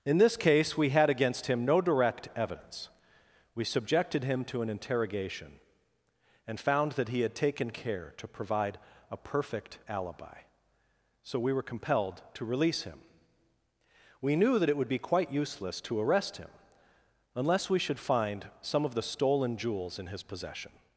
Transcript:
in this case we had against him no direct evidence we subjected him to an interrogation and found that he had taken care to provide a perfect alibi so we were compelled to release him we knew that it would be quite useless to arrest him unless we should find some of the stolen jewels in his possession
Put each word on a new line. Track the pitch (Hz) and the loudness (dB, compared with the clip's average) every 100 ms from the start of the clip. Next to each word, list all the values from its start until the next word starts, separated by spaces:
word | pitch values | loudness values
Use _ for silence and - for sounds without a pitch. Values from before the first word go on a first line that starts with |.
in | - 160 | 4 6
this | 226 | 6
case | 226 170 151 156 | 6 6 6 4
we | - 147 | 0 4
had | 147 151 | 6 4
against | 127 131 127 | 4 2 0
him | - 123 | -2 0
no | 123 170 | 4 4
direct | 180 139 120 - - | 4 4 4 0 -10
evidence | - 110 80 - - - _ _ _ _ _ _ | -4 -4 -4 -12 -16 -16 _ _ _ _ _ _
we | - | -6
subjected | 110 131 107 156 180 151 | -2 -2 2 2 2 -2
him | 131 127 | 0 -2
to | 123 123 | -2 -2
an | 113 | -2
interrogation | 107 - 120 107 101 95 - 73 71 _ _ _ _ _ _ _ _ - | -4 -2 0 0 -2 -4 -8 -12 -20 _ _ _ _ _ _ _ _ -12
and | 110 | -2
found | - 143 151 | 2 2 2
that | 135 110 | 0 0
he | 123 | 2
had | 113 | 0
taken | - 147 - 120 | 2 0 0 -4
care | - 123 98 78 - | -4 -6 -6 -8 -14
to | - | -16
provide | - - 107 101 101 - - _ | -10 -2 0 0 -4 -20 -20 _
a | - | -14
perfect | - 143 143 107 - - - | -4 -4 -2 -8 -8 -18 -8
alibi | 104 90 80 78 - - _ _ _ _ _ _ _ | -6 -6 -10 -16 -18 -20 _ _ _ _ _ _ _
so | - 127 | -6 -2
we | 123 | 0
were | 135 | -2
compelled | - 117 - 131 95 92 - | -4 -8 0 0 0 -6 -18
to | - | -10
release | 113 127 165 - | -4 0 0 0
him | - 71 - _ _ _ _ _ _ _ _ _ - _ | -10 -16 -20 _ _ _ _ _ _ _ _ _ -20 _
we | 135 151 | 0 4
knew | 226 240 | 4 4
that | 160 | 4
it | 147 | 2
would | 120 | 0
be | 127 | -2
quite | - 175 180 | 2 0 2
useless | 139 147 - 92 - | -2 -2 -4 -8 -8
to | - 113 | -4 -2
arrest | 113 190 - - | 2 2 0 -12
him | 85 - _ _ _ _ _ _ _ | -16 -20 _ _ _ _ _ _ _
unless | 123 143 185 - | -2 0 0 2
we | 185 | 0
should | - 135 | 0 -4
find | - 123 107 101 - - | 2 2 2 -4 -10 -14
some | - 147 147 | -2 0 0
of | |
the | 117 | -2
stolen | - - 135 143 127 110 | -4 0 2 2 0 -2
jewels | 117 101 90 95 | -2 -4 -6 -8
in | 90 | -10
his | 95 | -10
possession | - 92 85 - - - _ | -10 -10 -10 -12 -16 -20 _